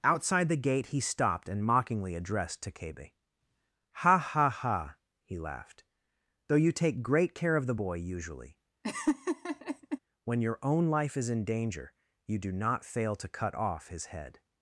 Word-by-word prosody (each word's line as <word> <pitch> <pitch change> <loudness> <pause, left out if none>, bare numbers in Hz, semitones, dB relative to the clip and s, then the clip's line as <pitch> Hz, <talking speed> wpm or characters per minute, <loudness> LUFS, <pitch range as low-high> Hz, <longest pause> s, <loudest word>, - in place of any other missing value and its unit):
Outside 180 +1 +4
the 165 - +3
gate 135 -1 +1
he 145 - -1
stopped 125 - +1
and 100 +2 -3
mockingly 115 -6 +2
addressed 90 +2 -4
Takebe:" 80 -2 -11 0.8
Ha, 180 +1 +7
ha, 150 -4 +4
ha!" 125 - -2 0.3
he 95 - -9
laughed," 80 -2 -10 0.6
though 150 - +3
you 160 +3 +7
take 160 -7 0
great 155 +9 +3
care 165 -2 +3
of 135 -4 0
the 125 - +1
boy 100 -6 -3
usually, 85 -7 -9 1.7
when 120 0 +1
your 115 0 -1
own 160 +4 +3
life 150 -2 +1
is 125 -3 -1
in 115 -3 0
danger 110 -7 -3 0.4
you 110 +1 -1
do 95 -1 -5
not 100 +5 -1
fail 110 -3 -2
to - - -9
cut - - -4
off - - -3
his - - -8
head - - -12
120 Hz, 160 wpm, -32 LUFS, 100-150 Hz, 1.7 s, Ha